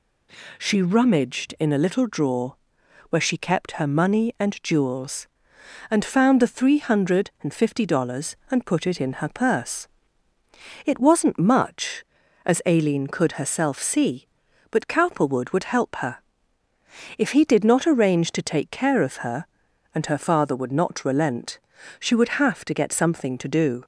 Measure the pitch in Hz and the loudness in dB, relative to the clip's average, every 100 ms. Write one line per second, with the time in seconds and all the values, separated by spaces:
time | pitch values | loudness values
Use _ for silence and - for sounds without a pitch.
0 | _ _ _ - - - - 208 180 220 | _ _ _ -20 -20 -10 -2 0 2 4
1 | 254 170 127 - - - 156 139 170 262 | 4 4 0 -6 -10 -4 0 2 0 0
2 | 240 - 139 123 123 - _ _ _ _ | -4 0 -2 0 -6 -10 _ _ _ _
3 | _ 165 - 170 - 185 - - 147 147 | _ -2 -2 -4 -2 -2 -2 -4 0 2
4 | 185 214 226 - 202 - - 160 135 127 | 2 2 -2 -2 -4 -4 -2 0 0 -4
5 | 131 - - _ _ _ - - - 214 | -8 -12 -14 _ _ _ -20 -20 -2 -2
6 | - 269 262 262 240 - 262 294 - 208 | 0 2 4 4 2 2 2 2 2 0
7 | 180 185 208 _ 147 - 226 - 202 147 | 2 0 -2 _ -10 -2 -2 0 0 0
8 | 123 123 156 - _ 254 - 170 185 175 | -2 -6 -10 -12 _ -4 0 -2 -2 -4
9 | 131 131 151 - 254 156 117 - - _ | -4 -4 -8 -2 0 0 -4 -12 -14 _
10 | _ _ _ _ _ _ - - - 277 | _ _ _ _ _ _ -20 -8 -4 2
11 | 269 330 302 - 180 254 - - - - | 4 4 2 2 4 4 2 -4 -10 -10
12 | _ _ _ _ - 170 - 165 151 143 | _ _ _ _ -2 0 2 2 2 0
13 | 139 - 165 - 135 - 156 135 - 302 | -4 0 -2 0 -6 -2 -2 -2 -2 0
14 | 254 131 _ _ _ _ _ 220 - 214 | 0 -2 _ _ _ _ _ -4 -2 0
15 | 196 - 151 131 123 185 - 247 - - | 0 0 0 0 -2 -4 0 -2 -2 -6
16 | 127 - _ _ _ _ _ _ _ - | -8 -8 _ _ _ _ _ _ _ -20
17 | - - 220 277 311 214 214 254 339 262 | -18 -4 2 2 4 4 6 4 4 4
18 | 202 170 165 - - 151 - - 269 262 | 4 4 0 -4 -4 -4 -4 -2 0 2
19 | 135 - 123 120 - _ _ _ _ 160 | 0 -2 -6 -8 -10 _ _ _ _ -6
20 | - 143 - 160 143 127 127 139 175 - | -4 -4 0 2 2 -2 -2 -2 -2 -2
21 | 139 135 160 120 - - _ _ - - | -2 0 0 -2 -10 -18 _ _ -20 -10
22 | - 226 233 - 285 175 - 151 147 - | 0 2 2 2 0 -2 -6 -4 -2 0
23 | 170 165 135 127 143 156 156 123 | 0 0 -4 -6 -2 0 0 0